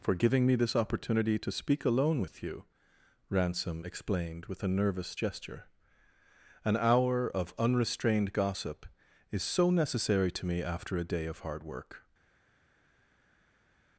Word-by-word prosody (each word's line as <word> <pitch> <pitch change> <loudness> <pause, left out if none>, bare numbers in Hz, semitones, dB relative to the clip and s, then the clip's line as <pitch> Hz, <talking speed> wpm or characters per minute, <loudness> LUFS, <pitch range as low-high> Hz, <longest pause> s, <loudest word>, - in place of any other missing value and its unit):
"For - - +1
giving 125 +6 +4
me 130 - +6
this 120 0 +1
opportunity 110 -1 +1
to 105 - -5
speak 145 +1 -1
alone 135 +3 +3
with 90 -7 -5
you," - - -7 0.7
Ransom 90 -3 -1
explained 85 -2 -4
with 95 +1 -9
a 95 - +1
nervous 95 -1 0
gesture. - - -6 1.0
"An 105 -1 +3
hour 125 +2 +3
of 90 -2 -4
unrestrained 115 -3 +2
gossip 100 -6 -2 0.4
is 95 -3 -2
so 180 - +3
necessary 110 - +2
to - - -6
me 90 0 -1
after 90 +2 -4
a 85 - -2
day 85 -1 -3
of 80 -1 -7
hard - - -7
work. - - -12
100 Hz, 135 wpm, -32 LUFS, 90-120 Hz, 1.0 s, me